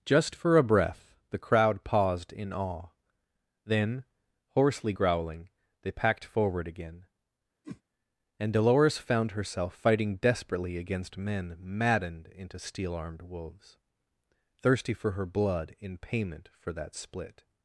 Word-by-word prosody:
Just 150 Hz, +3 st, +4 dB
for 165 Hz, -1 st, +5 dB
a 155 Hz, -, +9 dB
breath 105 Hz, -7 st, +2 dB
the -, -, -5 dB
crowd 110 Hz, -3 st, +4 dB
paused 95 Hz, -5 st, +1 dB
in 105 Hz, -2 st, -9 dB
awe; 90 Hz, -3 st, -6 dB, 0.8 s
then 110 Hz, +4 st, 0 dB, 0.4 s
hoarsely 135 Hz, -6 st, +2 dB
growling 85 Hz, -2 st, -1 dB, 0.3 s
they 95 Hz, -, -5 dB
packed 110 Hz, +1 st, +1 dB
forward 90 Hz, -6 st, -1 dB
again, 85 Hz, +1 st, -13 dB, 1.4 s
and 105 Hz, +1 st, -2 dB
Dolores 120 Hz, +8 st, +5 dB
found 115 Hz, -3 st, 0 dB
herself 95 Hz, -3 st, -5 dB
fighting 110 Hz, -3 st, +2 dB
desperately 90 Hz, -6 st, 0 dB
against 90 Hz, +1 st, -7 dB
men 95 Hz, -4 st, -5 dB
maddened 95 Hz, -4 st, -1 dB
into 95 Hz, -1 st, -15 dB
steel 90 Hz, -1 st, -7 dB
armed 80 Hz, 0 st, -9 dB
wolves, 90 Hz, +1 st, -14 dB, 0.9 s
thirsty 125 Hz, -2 st, +3 dB
for 110 Hz, +2 st, -2 dB
her 95 Hz, -1 st, -5 dB
blood 90 Hz, -3 st, -1 dB
in 95 Hz, -3 st, -12 dB
payment 95 Hz, -8 st, -6 dB
for -, -, -9 dB
that -, -, -10 dB
split. -, -, -11 dB
95 Hz, 130 wpm, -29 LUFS, 90-110 Hz, 1.4 s, a